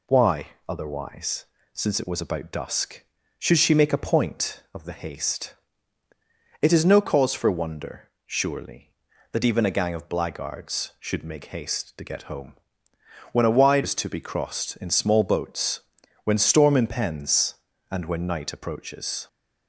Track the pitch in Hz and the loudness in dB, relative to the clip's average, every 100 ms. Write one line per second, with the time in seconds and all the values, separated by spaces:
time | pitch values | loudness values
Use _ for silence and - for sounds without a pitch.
0 | _ 131 110 76 - _ - 82 76 71 | _ 4 4 2 -8 _ -10 -8 -6 -8
1 | 71 - - - - _ _ - 107 98 | -10 -10 -8 -8 -12 _ _ -6 -4 -4
2 | - 87 82 78 82 - 69 - - - | -4 -6 -4 -6 -6 -8 -4 -6 -6 -12
3 | _ _ _ _ - 170 - 151 147 147 | _ _ _ _ 2 2 4 4 4 2
4 | - 160 90 - - - _ 92 80 78 | 0 0 0 -4 -8 -8 _ -12 -12 -10
5 | 80 73 - - - _ _ _ _ _ | -10 -6 -6 -6 -10 _ _ _ _ _
6 | _ _ _ _ _ _ 151 165 165 208 | _ _ _ _ _ _ 4 4 6 6
7 | 202 151 131 - 110 87 82 78 71 - | 6 2 2 2 0 0 -4 -4 -10 -12
8 | _ _ _ - 87 71 67 62 _ _ | _ _ _ -4 -4 -6 -12 -18 _ _
9 | _ _ _ 117 120 110 104 95 90 85 | _ _ _ 0 2 2 2 0 -2 -4
10 | - 87 85 - 69 73 - - - _ | -4 -2 -2 -4 -10 -10 -8 -6 -8 _
11 | - 85 80 78 - 87 73 - - - | -6 -6 -6 -12 -10 -10 -6 -6 -8 -14
12 | - 71 - 73 69 - _ _ _ _ | -10 -10 -8 -10 -12 -20 _ _ _ _
13 | _ - - 120 113 117 135 143 135 - | _ -20 -2 2 4 6 6 4 0 -4
14 | 98 85 - 82 69 - - - 90 - | -4 -6 -6 -6 -4 -6 -8 -8 -2 0
15 | 104 110 95 92 - - - - _ - | 4 2 4 0 -2 -4 -4 -4 _ -20
16 | _ _ - 104 - 151 147 143 113 - | _ _ -2 2 4 6 6 6 2 -2
17 | 98 76 71 - - - _ _ _ 92 | -4 -4 -2 0 -2 -6 _ _ _ -6
18 | 82 85 90 82 71 - - 76 - 71 | -4 -2 -2 -4 -6 -8 -8 -8 -10 -10
19 | - - - _ _ _ | -8 -8 -10 _ _ _